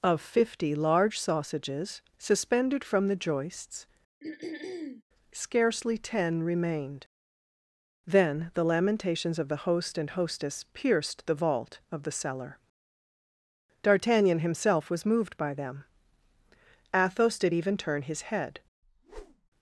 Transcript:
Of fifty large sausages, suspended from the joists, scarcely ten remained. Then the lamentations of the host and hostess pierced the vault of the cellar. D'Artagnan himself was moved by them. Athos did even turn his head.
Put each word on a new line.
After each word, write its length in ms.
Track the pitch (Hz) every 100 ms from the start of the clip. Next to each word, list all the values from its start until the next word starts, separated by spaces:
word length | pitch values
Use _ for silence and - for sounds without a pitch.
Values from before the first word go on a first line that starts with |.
Of 160 | 185 160
fifty 540 | - - 226 - 156
large 460 | 147 156 170 214 -
sausages, 800 | - 160 143 151 - 139 190 - _ _
suspended 680 | - 202 - 240 262 277
from 240 | - 202 196
the 80 |
joists, 720 | 196 170 143 151 - - - - _ _ _ 320 294 349 302 349 359 294 226 _ _ _
scarcely 680 | - - 240 233 220 233 226
ten 460 | - 226 170 165
remained. 640 | 165 175 170 156 135 139 - _ _ _ _ _ _ _ _ _
Then 460 | - 196 170 147 165
the 100 | -
lamentations 760 | 165 170 190 214 190 165 170 165
of 100 | 143
the 80 | 147
host 400 | - 170 170 -
and 140 | 147
hostess 540 | 185 170 - 147 - -
pierced 540 | - 269 175 - - -
the 80 |
vault 440 | 147 165 127 - - _
of 120 | 156
the 80 | 156
cellar. 480 | - 151 131 123 - _ _ _ _ _ _ _ _ _ _ _ _
D'Artagnan 560 | 208 196 233 226 196 165
himself 520 | 170 160 - 165 -
was 140 | 170
moved 320 | 208 226 202 -
by 180 | 147
them. 300 | 139 135 139 - _ _ _ _ _ _ _ _ _ _
Athos 460 | 190 185 185 233 -
did 160 | -
even 240 | 170 175 196
turn 260 | - 143
his 200 | 139 156
head. 380 | - 208 139 - _ _ _ _ _ 415 - 277 _ _